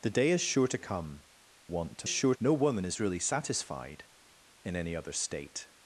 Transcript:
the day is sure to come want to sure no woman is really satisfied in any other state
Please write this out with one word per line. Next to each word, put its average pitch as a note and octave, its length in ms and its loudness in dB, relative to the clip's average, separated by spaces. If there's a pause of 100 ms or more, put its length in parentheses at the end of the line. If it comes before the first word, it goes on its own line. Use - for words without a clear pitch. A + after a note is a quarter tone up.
the A#2+ 80 0
day B2+ 220 4
is F3 100 4
sure C3 260 4
to - 120 -2
come D#2 440 -6 (460)
want E2+ 300 -4
to - 100 -6
sure C3 300 4
no C3 140 4
woman C3+ 320 2
is F2+ 160 -4
really F#2 180 2
satisfied D2+ 880 -4 (580)
in F2+ 140 -4
any E2+ 180 -2
other D2+ 180 -6
state - 580 -8 (140)